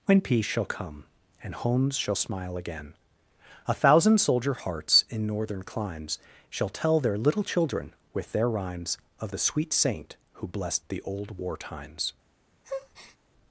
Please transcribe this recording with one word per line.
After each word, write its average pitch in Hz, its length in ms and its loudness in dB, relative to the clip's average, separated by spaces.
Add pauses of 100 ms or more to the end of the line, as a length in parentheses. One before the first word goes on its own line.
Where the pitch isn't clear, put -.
"When 196 140 8
peace 120 280 2
shall 104 180 0
come, 78 400 -8 (380)
and 95 100 -8
homes 131 420 0
shall - 200 -2
smile 92 420 -6
again, 78 380 -8 (720)
A 117 60 0
thousand 165 460 6
soldier 127 360 2
hearts - 540 2
in 110 180 -2
Northern 107 340 -4
climes 85 560 -6 (320)
Shall 101 200 -2
tell 160 300 2
their 107 200 2
little 156 240 2
children, 110 500 -2 (180)
with - 200 -4
their 113 180 2
rhymes, 90 480 -4 (220)
Of 101 140 -6
the 98 80 -6
sweet - 340 -2
saint - 420 -2 (200)
who - 120 -8
blessed 90 420 -6
the 95 120 -4
old 98 360 -6
war 90 200 -6
times." 76 560 -10 (1400)